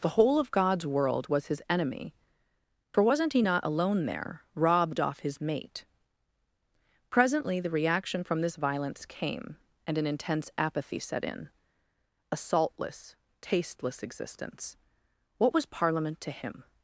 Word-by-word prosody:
The 170 - +2
whole 225 - +6
of 290 -4 -1
God's 190 -3 +3
world 140 -2 +1
was 145 0 +1
his 150 -2 -2
enemy 175 -6 -1 0.8
for 205 - +5
wasn't 290 +7 +4
he 255 - +6
not 180 -6 +3
alone 175 +3 +1
there, 170 -4 -6
robbed 170 +1 +4
off 140 - -1
his 140 0 -5
mate? 150 0 -5 1.3
Presently 255 -5 +4
the 175 -2 -3
reaction 170 +3 +1
from 165 -2 -1
this 170 0 -1
violence 140 -2 -3
came, - - -6 0.3
and 155 -1 -1
an 155 - +1
intense 150 +1 -2
apathy 150 -2 -2
set - - -4
in. - - -8 0.8
A - - -1
saltless, - - -1 0.3
tasteless 170 - -3
existence. 485 +3 -9 0.6
What - - +4
was 330 -3 +3
Parliament 160 -1 -1
to 150 - -6
him? 135 - -10
165 Hz, 145 wpm, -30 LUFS, 150-190 Hz, 1.3 s, whole